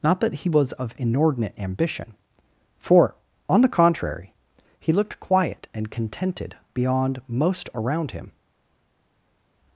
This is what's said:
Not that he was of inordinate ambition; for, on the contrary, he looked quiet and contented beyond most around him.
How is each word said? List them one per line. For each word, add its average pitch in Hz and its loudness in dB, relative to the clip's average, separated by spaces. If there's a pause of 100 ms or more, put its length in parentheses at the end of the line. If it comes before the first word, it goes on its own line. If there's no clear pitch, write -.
Not 170 2
that 220 0
he 151 -4
was 151 2
of 123 -8
inordinate 127 0
ambition; 98 -6 (640)
for, 165 4 (320)
on 196 4
the 254 4
contrary, - 0 (460)
he - 0
looked 208 -2
quiet 185 0
and 110 -6
contented 113 -4 (180)
beyond 127 -2
most 147 -2
around 135 -4
him. - -12 (1400)